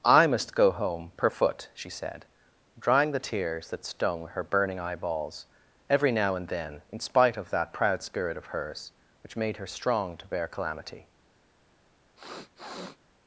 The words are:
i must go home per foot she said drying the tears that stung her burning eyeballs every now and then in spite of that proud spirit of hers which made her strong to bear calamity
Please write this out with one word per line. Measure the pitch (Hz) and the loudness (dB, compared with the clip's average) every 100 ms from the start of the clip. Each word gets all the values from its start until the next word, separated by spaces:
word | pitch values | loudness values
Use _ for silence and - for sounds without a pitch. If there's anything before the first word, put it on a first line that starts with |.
i | 117 143 | 10 8
must | 165 117 - | 8 4 0
go | - 101 | 4 4
home | 90 101 85 85 | 4 -2 -4 -8
per | - 113 | 0 0
foot | - 101 - - | 4 0 0 -16
she | - - | -14 -14
said | - 82 80 - _ _ _ _ - | -8 -8 -10 -18 _ _ _ _ -4
drying | 120 131 151 | 2 4 4
the | 139 | -2
tears | - 107 85 82 - | -2 -2 -2 -4 -8
that | - | -10
stung | - - 101 85 80 | -10 -2 -2 -2 -6
her | 92 | -6
burning | 85 98 98 92 | 0 2 2 -2
eyeballs | 87 85 90 80 76 - - _ _ _ _ | -6 -4 -4 -4 -6 -10 -20 _ _ _ _
every | 139 139 | 2 4
now | 110 101 | 2 0
and | 92 87 | 0 -4
then | 87 78 73 _ | -6 -6 -12 _
in | 110 | -10
spite | - 127 127 | 2 4 4
of | 113 90 | 2 -2
that | 92 82 | -2 -2
proud | - 110 92 | 0 2 2
spirit | - 107 90 80 | -4 -4 -2 -4
of | - | -6
hers | 82 73 78 - _ _ _ | -6 -6 -10 -16 _ _ _
which | - 117 | -12 -4
made | 110 | -4
her | 104 98 | -4 -10
strong | - 127 113 92 85 | -4 0 0 -2 -8
to | - | -6
bear | 90 82 | -4 -4
calamity | - 82 78 - 67 - _ _ _ _ _ _ _ _ _ _ _ - - - _ - - - - _ _ | -4 -6 -6 -10 -16 -18 _ _ _ _ _ _ _ _ _ _ _ -16 -16 -16 _ -14 -12 -12 -16 _ _